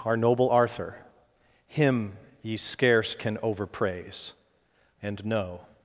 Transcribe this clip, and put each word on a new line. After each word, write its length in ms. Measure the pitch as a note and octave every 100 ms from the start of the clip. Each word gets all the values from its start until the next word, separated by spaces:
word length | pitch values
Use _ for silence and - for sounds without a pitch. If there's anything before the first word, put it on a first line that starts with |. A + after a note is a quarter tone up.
Our 140 | A2+ A2+
noble 320 | A#2 B2 B2+
Arthur, 500 | A#2+ A#2+ - E2+ - - _ _ _ _ _ _
him 500 | - C#3+ B2 G#2 G2+ - _
Ye 140 | A2+ A2
scarce 580 | - - B2+ A2+ G#2
can 240 | - A2+ G#2+
overpraise, 920 | A2+ G2+ G2 - G#2 F2+ F2 - - - _ _ _ _ _ _
and 200 | G#2 G2+
know. 440 | G#2+ A2 F2+ F2 - _